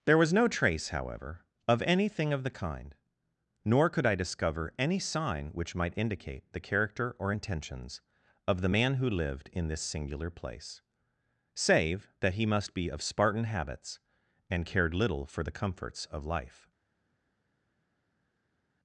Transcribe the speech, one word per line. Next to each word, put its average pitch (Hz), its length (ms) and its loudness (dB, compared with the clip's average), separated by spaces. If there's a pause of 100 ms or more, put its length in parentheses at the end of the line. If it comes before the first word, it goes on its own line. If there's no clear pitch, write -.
There 151 120 8
was 160 160 6
no 233 140 6
trace, 87 420 2
however, 65 540 -6 (240)
of 117 160 4
anything 175 500 2
of 135 100 -2
the 127 160 -6
kind, 71 360 -6 (680)
nor 131 240 6
could 143 200 0
I 104 80 4
discover 82 640 -2
any 160 180 0
sign 101 560 -4
which - 220 -6
might 87 220 0
indicate 95 460 -4 (100)
the 87 120 -8
character 107 540 -2
or 98 120 -2
intentions 78 720 -6 (480)
of 92 140 2
the 92 140 4
man 123 220 4
who 127 140 0
lived 73 420 -2
in 85 160 -2
this 78 140 -4
singular 73 480 -6
place, - 520 -12 (760)
save 101 520 2 (120)
that 92 160 2
he 110 100 0
must 104 300 0
be 85 140 0
of 76 120 -8
Spartan 107 440 0
habits 80 520 -6 (540)
and 87 140 0
cared 85 280 2
little 87 320 0
for - 160 -8
the 82 160 -6
comforts - 540 -6
of 73 140 -8
life. 76 400 -6 (2250)